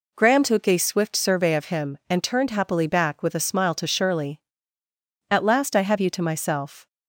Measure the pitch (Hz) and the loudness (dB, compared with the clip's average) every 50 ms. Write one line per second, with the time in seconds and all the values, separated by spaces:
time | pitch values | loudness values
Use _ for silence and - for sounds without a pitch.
0 | _ _ _ - 214 226 262 277 277 - 226 208 - 202 185 170 - - - 202 | _ _ _ 2 4 6 6 4 4 4 2 2 2 2 0 2 0 -2 0 -2
1 | 214 - - - - 202 190 175 180 165 160 151 - - 180 156 147 143 139 - | -2 0 -2 -4 0 0 0 2 2 0 0 0 -2 -4 -4 -4 -4 -6 -8 -12
2 | _ _ 180 180 - - 247 254 277 262 220 208 190 - 185 170 165 156 - 175 | _ _ -2 -2 -2 -2 -2 -2 -2 0 -2 -4 -2 0 0 0 0 0 0 0
3 | 170 151 147 _ - 170 - 165 - - - 196 190 175 156 - 175 156 - - | 0 0 -4 _ -4 -4 -2 -2 -4 -2 -2 0 0 0 -2 -2 -4 -4 -2 0
4 | 190 190 180 160 143 143 151 _ _ _ _ _ _ _ _ _ _ _ _ _ | 0 0 0 -2 -2 -4 -8 _ _ _ _ _ _ _ _ _ _ _ _ _
5 | _ _ _ _ _ _ 202 196 - 208 233 269 285 - - 202 190 196 214 202 | _ _ _ _ _ _ 0 2 2 2 2 2 0 0 0 0 2 2 0 0
6 | 190 180 - - 170 165 160 156 - - 156 143 139 143 - - - _ _ _ | 0 -2 -2 -2 -2 -2 -4 -4 -4 -4 -4 -4 -6 -10 -14 -20 -20 _ _ _
7 | _ | _